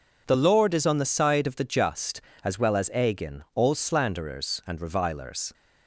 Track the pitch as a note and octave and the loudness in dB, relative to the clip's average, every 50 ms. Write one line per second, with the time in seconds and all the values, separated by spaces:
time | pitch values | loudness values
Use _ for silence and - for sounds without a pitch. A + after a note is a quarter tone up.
0 | _ _ _ _ _ - C3 B2+ C#3 F3 G#3 A3 G#3+ G3+ E3 D#3 D3 E3 D3+ D3 | _ _ _ _ _ 0 2 4 6 6 6 6 4 4 2 2 2 2 2 2
1 | C#3 - - - D#3 D3 D3 D3 C#3+ D3 B2+ - C#3 - - C3 G#2 E2 - - | 0 0 0 2 2 2 2 2 0 -2 -4 -4 -6 -2 0 0 0 0 -2 -4
2 | - - - - - - - - - G2 F#2 G2+ A#2+ A2 G#2 G2 G2 - - B2 | -8 -8 -8 -10 -16 -20 -20 -6 -4 -4 -2 2 2 2 2 2 0 0 0 0
3 | B2 A#2 G#2 - F2 D2+ C#2+ C#2+ D2 _ _ A2+ A#2 C3 D3+ - - - E3 D3+ | 0 0 0 -2 -6 -8 -8 -12 -14 _ _ 2 2 2 2 0 -2 0 0 0
4 | C3+ A2 F2+ E2+ D#2+ D2+ C2 C#2 - - - - _ - F2 D#2 E2+ E2 E2 F#2+ | 0 0 -2 -4 -6 -6 -8 -8 -6 -6 -6 -6 _ -8 -6 -6 -6 -2 -2 0
5 | F2+ E2+ D#2+ C#2+ C2 B1 - - - - - _ _ _ _ _ _ | 0 0 -2 -6 -10 -10 -8 -8 -8 -8 -10 _ _ _ _ _ _